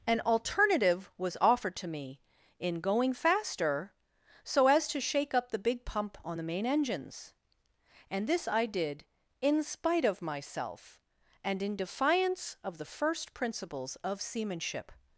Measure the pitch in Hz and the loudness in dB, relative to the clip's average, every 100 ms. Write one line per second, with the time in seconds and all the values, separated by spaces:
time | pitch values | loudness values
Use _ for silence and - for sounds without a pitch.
0 | - 226 - 226 - - 403 339 190 196 | 0 0 2 0 0 2 4 6 4 2
1 | 190 - 185 - 202 240 190 180 175 151 | -2 -4 -4 4 4 4 0 -6 -6 -6
2 | 135 139 _ _ _ _ 180 170 180 220 | -8 -14 _ _ _ _ -4 -2 0 2
3 | 262 247 330 392 427 - 156 143 190 _ | 2 2 2 2 0 -2 0 0 -4 _
4 | _ _ _ - - 285 262 294 - 285 | _ _ _ -20 0 4 6 6 2 -4
5 | - 285 285 254 247 214 226 247 - 214 | -2 -2 2 0 0 -2 0 -2 -4 -4
6 | 208 - - 165 165 175 233 302 262 170 | -4 -8 -8 -6 -4 -2 0 0 0 -2
7 | - - - _ _ _ _ _ _ - | -6 -14 -20 _ _ _ _ _ _ -20
8 | _ 196 220 339 - 220 233 202 156 147 | _ -4 0 0 2 0 0 0 -2 -4
9 | _ _ _ _ 277 302 294 - 330 339 | _ _ _ _ 2 2 0 -4 0 2
10 | 247 185 165 143 - 160 117 87 - - | 2 0 -6 -6 -8 -6 -6 -8 -18 -20
11 | _ _ _ _ 196 196 202 202 185 - | _ _ _ _ -6 -2 -4 -4 -6 0
12 | 277 359 370 370 - - 190 165 151 - | 2 4 2 -2 -8 -10 -10 -10 -12 -2
13 | 302 330 - - 233 - 180 139 131 - | -2 -2 -8 -6 -6 -6 -8 -8 -8 -6
14 | 185 196 - 233 214 170 - 139 - - | -6 -6 -6 -6 -4 -4 -6 -8 -10 -20
15 | _ | _